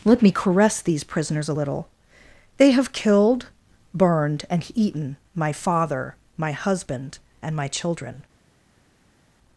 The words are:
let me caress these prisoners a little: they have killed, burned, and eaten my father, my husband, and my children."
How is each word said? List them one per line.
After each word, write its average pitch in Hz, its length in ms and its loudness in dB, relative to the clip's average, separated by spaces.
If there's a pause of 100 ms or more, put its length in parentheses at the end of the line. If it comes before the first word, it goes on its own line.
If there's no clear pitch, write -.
let 233 180 6
me 202 100 8
caress 202 500 2
these 151 220 -2
prisoners 151 460 -4
a 156 40 -4
little: 143 380 -6 (680)
they 277 140 8
have 247 220 2
killed, 214 540 2 (460)
burned, 156 560 2
and 170 160 -2 (120)
eaten 156 400 -2 (180)
my 156 160 -2
father, 147 640 -2 (220)
my 156 160 -4
husband, 139 680 -6 (240)
and 156 140 -8
my 143 100 -4
children." - 560 -8 (1300)